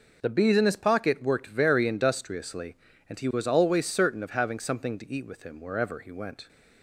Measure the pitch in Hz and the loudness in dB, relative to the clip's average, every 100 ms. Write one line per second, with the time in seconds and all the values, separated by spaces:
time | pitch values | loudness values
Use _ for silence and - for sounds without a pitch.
0 | _ _ 120 120 220 208 214 196 208 226 | _ _ -2 2 4 6 4 2 2 2
1 | 160 135 127 131 - 107 156 135 117 107 | 2 0 0 -2 -2 0 4 4 2 2
2 | 131 127 - 90 82 90 85 - _ _ | 0 0 -6 -10 -8 -10 -10 -14 _ _
3 | _ 101 131 120 117 143 175 175 - - | _ -6 -2 -2 2 4 4 2 0 0
4 | 175 110 101 127 117 113 - 123 123 107 | 0 0 -6 -2 -2 -4 -6 -4 -4 -6
5 | - 135 113 92 85 78 85 101 117 78 | -8 -10 -10 -14 -14 -14 -8 -4 -4 -6
6 | - 90 101 - - _ _ _ | -12 -10 -10 -12 -20 _ _ _